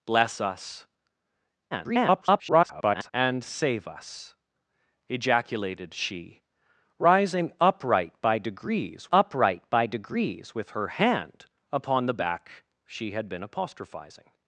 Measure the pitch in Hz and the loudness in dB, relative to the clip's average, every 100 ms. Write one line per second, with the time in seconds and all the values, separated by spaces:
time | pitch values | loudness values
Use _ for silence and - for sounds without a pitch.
0 | - 113 113 - 101 92 - - - _ | 2 2 2 0 -6 -6 -14 -18 -20 _
1 | _ _ _ _ _ _ _ 95 - 240 | _ _ _ _ _ _ _ -10 -2 0
2 | 226 190 - 202 - 156 175 - 107 95 | 2 2 4 2 4 4 4 0 0 0
3 | - 123 127 127 120 - 147 113 85 78 | -2 0 0 0 -6 -4 -2 -2 -6 -14
4 | - - - _ _ _ _ _ _ _ | -16 -18 -18 _ _ _ _ _ _ _
5 | _ 123 127 120 - 113 98 92 90 - | _ -4 2 2 2 -4 -4 -6 -10 -8
6 | - 92 85 - _ _ _ _ _ _ | -8 -8 -12 -20 _ _ _ _ _ _
7 | 170 190 196 180 170 _ 180 185 131 101 | 6 6 4 0 -2 _ 2 2 2 2
8 | 85 _ 113 110 110 98 - 220 92 85 | 2 _ 0 0 -2 -8 -4 -4 -4 -10
9 | - 185 202 139 107 90 _ 117 117 117 | 2 2 4 2 2 0 _ 0 2 -4
10 | 101 226 180 92 - 113 101 107 98 - | -6 -4 -4 -6 -8 -8 -6 -6 -6 0
11 | 220 170 78 _ - _ _ 143 - 131 | 2 2 -6 _ -20 _ _ -6 0 0
12 | 123 107 87 85 - - _ _ _ - | 0 -2 -4 -4 -10 -20 _ _ _ -10
13 | 110 107 107 90 101 - 185 - 98 80 | -6 -6 -6 -8 -8 -6 -6 -8 -12 -12
14 | 76 - _ _ | -16 -20 _ _